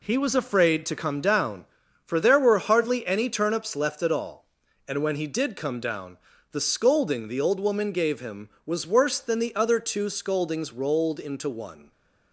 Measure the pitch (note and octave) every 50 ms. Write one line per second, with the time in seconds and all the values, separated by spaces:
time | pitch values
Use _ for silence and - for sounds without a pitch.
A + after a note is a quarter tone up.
0 | _ - A3+ C4+ C#4 C4 A3+ C4 - - - G3 F3 E3 D#3+ D#3 D#3 - D3+ -
1 | - D#3 C#3+ C#3+ C#3 G3 G#3+ G3+ D3+ A2+ G2+ F2+ - _ _ _ _ _ _ _
2 | _ - E3+ E3 E3 A#3 C4+ D4 C4+ A#3+ A3 F#3 - - G#3+ A#3 A3+ A#3 B3+ B3
3 | - F3+ F#3+ G#3 A#3+ B3+ - - G#3 G#3+ A3 A3+ A3 - - D3 D3 D3+ - -
4 | F3 D#3+ D#3 C3 G#2 F2 D2+ - _ _ _ _ _ _ _ _ _ - C#3 C#3+
5 | D3 D3+ D3+ C#3+ D#3 D3 C3 A#3+ C#4 C4+ G3 - - C#3+ B2 B2 A2+ A#2+ A2 G2+
6 | F#2+ F2+ F#2 _ _ _ _ _ _ _ - D3 - - - - A3+ B3 D4 D#4
7 | C4 D#3+ C3+ A#2+ A2 G#2 A#2+ C3 C#3 F3 G3 F#3 G3 G#3 G3+ G3+ G#3 G#3 F3 F3+
8 | E3 D3+ D3 A#2 B2+ A#2 G2+ G2+ G#2+ - _ _ _ D3+ E3+ E3+ - D#3+ G3 B3
9 | C#4 C#4 - - - - A3+ A3+ A3+ F#3+ - G3+ A3+ A3+ A#3 A3+ A3+ - - G#3
10 | G3+ G#3 G3+ - - G3 F#3+ F#3 F3+ D#3 D#3+ D#3+ D#3+ C3+ A2+ A#2+ C3+ C#3+ D3+ D#3+
11 | E3 D#3+ D#3 - - D3 C#3 C3 - D3 A#2+ A2+ A2 F#2 D#2+ D2 D2 D2 _ _
12 | _ _ _ _ _ _